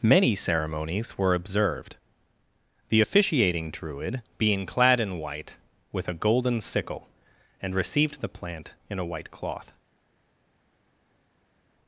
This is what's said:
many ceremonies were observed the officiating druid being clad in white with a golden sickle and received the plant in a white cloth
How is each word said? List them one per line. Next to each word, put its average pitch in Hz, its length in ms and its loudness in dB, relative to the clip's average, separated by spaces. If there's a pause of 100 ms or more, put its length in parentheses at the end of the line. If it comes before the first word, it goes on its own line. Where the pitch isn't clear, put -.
many 117 300 6
ceremonies 80 800 -2
were 92 200 2
observed 87 600 -2 (920)
the 110 120 6
officiating 98 720 2
druid 80 520 -6 (140)
being 101 280 2
clad 123 360 4
in 95 180 -2
white 76 380 -8 (340)
with 92 160 -4
a 90 60 -4
golden 117 480 2
sickle - 480 -4 (500)
and 92 140 -4
received 147 480 0
the 104 60 -4
plant 85 480 -10 (160)
in 95 80 -2
a 87 60 -2
white 85 260 -8
cloth - 420 -8 (2250)